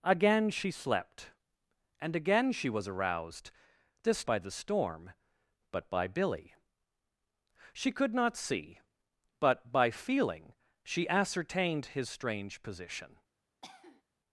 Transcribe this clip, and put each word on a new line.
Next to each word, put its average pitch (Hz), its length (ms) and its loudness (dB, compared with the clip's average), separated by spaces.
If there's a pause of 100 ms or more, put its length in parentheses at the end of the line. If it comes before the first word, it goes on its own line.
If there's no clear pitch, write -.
Again 208 460 4
she 190 220 -4
slept. - 600 -2 (680)
And 160 160 -4
again 202 360 4
she 151 180 -2
was 107 180 -2
aroused, 90 640 -4 (500)
this 226 240 0
by 110 140 2
the 92 120 -6
storm, 92 600 -4 (600)
but 87 200 -6
by 90 160 0
Billy. 120 480 -4 (1200)
She - 180 0
could 254 220 0
not 240 240 2
see, 85 400 -4 (600)
but 127 320 4
by 123 200 4
feeling 110 640 -2 (280)
she - 280 -2
ascertained 175 760 0
his 127 220 -6
strange 104 540 -6
position. - 560 -12 (1160)